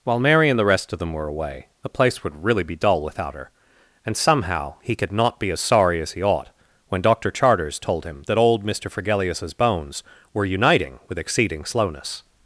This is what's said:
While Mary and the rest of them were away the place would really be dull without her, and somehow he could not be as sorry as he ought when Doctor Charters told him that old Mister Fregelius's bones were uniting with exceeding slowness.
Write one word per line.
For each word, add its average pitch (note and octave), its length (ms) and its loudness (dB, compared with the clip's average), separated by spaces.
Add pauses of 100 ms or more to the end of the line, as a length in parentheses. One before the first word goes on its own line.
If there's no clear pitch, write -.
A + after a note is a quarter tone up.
While A#2+ 160 0
Mary D3+ 300 4
and B2+ 80 2
the G#2+ 80 2
rest G2 280 2
of F2 60 -8
them E2 140 -4
were D2+ 140 -4
away D2 400 -8 (160)
the - 60 -8
place - 340 0
would D2+ 200 -8
really G#2+ 200 2
be E2 120 -6
dull F2+ 260 2
without D2+ 320 -8
her, C2+ 160 -14 (560)
and A2 100 -2
somehow F2 680 0
he A#2 120 -4
could - 160 -4
not A2+ 280 0
be G2+ 100 -4
as E2 100 -4
sorry F#2 420 4
as D#2+ 120 -8
he E2+ 100 -6
ought F#2 260 0 (400)
when F#2 140 -2
Doctor G#2+ 260 2
Charters F#2 480 2
told E2+ 260 -4
him D2 220 -12
that A2 140 0
old A2+ 240 4
Mister G#2 260 -6
Fregelius's F#2 640 -4
bones F2 480 -2 (320)
were G#2+ 120 0
uniting F#2+ 640 0
with F2 120 -8
exceeding D#2+ 460 -2
slowness. F2+ 580 -4 (220)